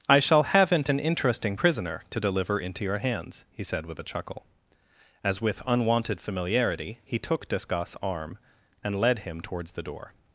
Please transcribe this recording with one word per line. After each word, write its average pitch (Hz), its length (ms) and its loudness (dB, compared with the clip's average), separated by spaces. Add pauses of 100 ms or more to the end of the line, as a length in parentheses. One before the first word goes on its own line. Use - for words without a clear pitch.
"I 143 100 10
shall 151 240 6
haven't 175 460 4
an 139 120 2
interesting 123 580 0
prisoner 95 560 0
to 92 100 -4
deliver 95 400 0
into 90 240 -6
your 98 140 -2
hands," 110 540 -4
he 104 100 -10
said 82 240 -4
with 82 120 -8
a - 40 -10
chuckle, - 420 -8 (800)
as 98 160 2
with 110 260 0
unwonted 117 540 2
familiarity 98 840 -2
he 117 140 -4
took - 300 -4
Desgas' 90 540 -2
arm, 87 360 -4 (460)
and 101 160 -2
led 117 200 2
him 82 220 -8
towards 85 320 -8
the 82 100 -6
door. 73 300 -12 (200)